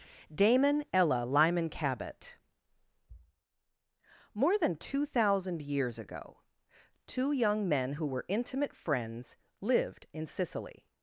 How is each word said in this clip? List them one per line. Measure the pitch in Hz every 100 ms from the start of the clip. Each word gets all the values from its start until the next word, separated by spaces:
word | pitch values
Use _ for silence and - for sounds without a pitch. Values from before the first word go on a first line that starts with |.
| - - -
Damon | 151 208 254 285 294 285
ELLA | 185 170 123
LYMAN | 120 143 160 175 165
CABOT | - 147 123 90 - - - _ _ _ _ _ _ _ - _ _ _ _ _ _ _ _ _ - _
More | 208 294 415
than | 302 160
two | - 277
thousand | 285 247 214 196 185 170
years | 143 139 127 117
ago | 104 78 - - _ _ _ - _ _ -
two | - 277
young | 277 220 214 196
men | 143 127
who | 147
were | 151 131 -
intimate | 214 240 262 285
friends | - - 131 113 113 123 - _ _
lived | 208 247 95 - -
in | 156 156
Sicily. | - 180 127 101 - _ _